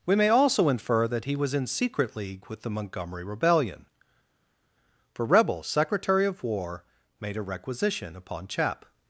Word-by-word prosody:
We 190 - +4
may 210 0 +5
also 250 - +5
infer 115 -3 +2
that 115 -1 -4
he 140 +1 -1
was 140 -1 -1
in 140 -3 -1
secret 145 - -1
league 95 -2 -9
with 110 - -10
the 120 - -6
Montgomery 90 -4 -7
rebellion; 115 - +1 1.3
for 120 - -3
rebel 210 - +4
Secretary 190 +5 +2
of 195 -6 -4
War 90 -6 -5 0.3
made 105 0 -6
a 110 - -3
requisition 105 - -4
upon 95 0 -10
Chap. - - -2
120 Hz, 160 wpm, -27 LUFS, -, 1.3 s, may